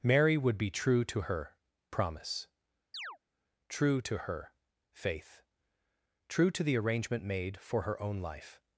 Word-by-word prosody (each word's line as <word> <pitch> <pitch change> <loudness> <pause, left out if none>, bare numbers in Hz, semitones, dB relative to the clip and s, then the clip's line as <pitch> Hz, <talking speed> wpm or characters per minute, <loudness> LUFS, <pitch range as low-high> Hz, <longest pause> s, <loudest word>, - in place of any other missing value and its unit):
Mary 145 +5 +8
would 130 -7 +3
be 100 -1 -1
true 120 +1 +4
to 115 -2 -2
her 85 - -4 0.4
promise; 80 -2 -2 1.2
true 140 -3 +3
to - - -2
her - - -7 0.4
faith, - - -6 0.8
true 165 +3 +5
to 180 -1 -1
the 145 -6 +3
arrangement 115 0 0
made 95 0 -3
for 115 -1 -1
her 105 +1 -3
own 105 -2 -3
life. 80 -3 -10
115 Hz, 135 wpm, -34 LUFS, 100-135 Hz, 1.2 s, Mary